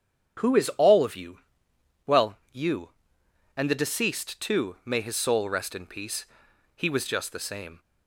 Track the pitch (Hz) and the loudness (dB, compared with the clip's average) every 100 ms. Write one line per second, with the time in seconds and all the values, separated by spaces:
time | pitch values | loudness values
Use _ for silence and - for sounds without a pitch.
0 | _ _ _ - 233 254 135 - 170 208 | _ _ _ -2 2 2 2 4 8 8
1 | 123 95 87 90 _ _ _ _ _ _ | 6 -4 -14 -18 _ _ _ _ _ _
2 | - 143 110 101 _ 123 165 117 85 _ | 4 4 4 -4 _ -6 -4 -4 -6 _
3 | _ _ _ _ _ - 139 139 143 - | _ _ _ _ _ -6 -2 0 -2 0
4 | 220 - - - - 208 98 - - 120 | -2 -2 -10 -12 -2 -2 -2 -8 -4 -4
5 | 110 113 - 117 101 95 - 95 90 - | -4 -4 0 0 0 -4 -4 -12 -12 -14
6 | 104 - - _ _ _ _ _ 170 135 | -10 -10 -12 _ _ _ _ _ -2 -2
7 | - 104 - 90 - 101 87 85 _ _ | -2 -4 -6 -10 -10 -10 -14 -18 _ _